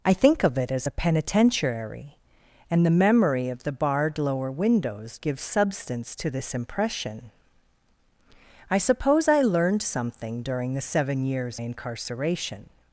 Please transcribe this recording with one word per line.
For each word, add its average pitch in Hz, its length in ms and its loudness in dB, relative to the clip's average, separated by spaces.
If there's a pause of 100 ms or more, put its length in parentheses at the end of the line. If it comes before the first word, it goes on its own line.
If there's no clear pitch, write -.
I 185 100 4
think 285 300 4
of 135 140 2
it 127 140 -2
as 131 160 -2
a 143 60 -2
penitentiary, 143 1300 0 (540)
and 170 140 6
the 165 60 4
memory 175 580 4
of 127 140 -8
the 151 80 -2
barred 147 460 -2
lower 135 340 -2
windows 135 680 0
gives 139 240 -4
substance 190 760 -4
to 151 140 -4
this 127 240 -8
impression. 120 760 -6 (1400)
I 190 60 4
suppose 277 500 2
I 302 140 6
learned 190 400 2
something 120 640 -6
during 127 300 -4
the 135 80 -4
seven 135 420 -2
years 131 380 -4
incarceration. 120 1080 -6 (220)